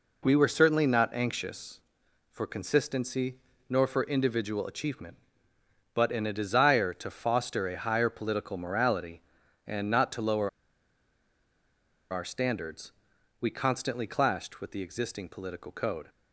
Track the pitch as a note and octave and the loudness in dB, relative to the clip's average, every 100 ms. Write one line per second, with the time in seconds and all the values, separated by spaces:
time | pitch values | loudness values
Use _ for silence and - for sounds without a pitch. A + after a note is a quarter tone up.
0 | _ _ C3 D3 D3 - D#3+ D#3 D3 A#2+ | _ _ 4 6 4 6 6 6 4 4
1 | A#2 A#2+ B2 - F2+ - - - _ _ | 2 0 -2 -4 -8 -10 -16 -20 _ _
2 | _ _ _ - G#2+ G#2 F2+ D3 - C3 | _ _ _ -8 -6 -6 2 2 2 -4
3 | B2 C3 B2+ B2+ _ _ _ C3 C3 C3+ | -2 -2 -4 -6 _ _ _ 2 2 0
4 | - C#3 C3 A2+ G#2 G#2 - - D#3 B2+ | 0 2 2 0 -2 -4 -4 -4 -6 -6
5 | E2+ - _ _ _ _ _ _ _ - | -12 -16 _ _ _ _ _ _ _ 0
6 | A#2 A#2 G#2+ G2+ G2+ A#2 C#3+ C3 F#2 F2 | 2 2 -2 -2 2 4 6 4 2 -4
7 | G#2 - A#2 A#2+ - A2+ F#2 F2+ A2+ A2+ | -10 -4 0 0 0 -4 -4 -4 -2 0
8 | A#2 - G#2+ G#2 - F#2 F2 G2+ B2 F#2+ | 0 -2 -4 -4 -4 -8 -4 2 2 0
9 | E2 E2+ _ _ _ _ - G#2+ G#2 A#2 | -4 -16 _ _ _ _ -8 -4 0 2
10 | C3 - A2 G#2+ G2+ _ _ _ _ _ | 2 -2 0 0 -2 _ _ _ _ _
11 | _ _ _ _ _ _ _ _ _ _ | _ _ _ _ _ _ _ _ _ _
12 | _ F#2 F2 - B2+ G2+ D#2+ D2+ - _ | _ -6 -6 -2 -2 -2 -6 -10 -18 _
13 | _ _ _ _ A#2 - C3 B2+ - A#2+ | _ _ _ _ -4 0 -2 0 -4 -6
14 | A2 - C3 F#2 - - G2+ G2+ F2+ - | -4 2 2 2 -8 -12 -10 -8 -6 -6
15 | A#2 - F2 - F#2 F2 E2 - A2+ E2 | -6 -6 -10 -10 -10 -10 -12 -6 -4 -4
16 | D2 _ _ | -10 _ _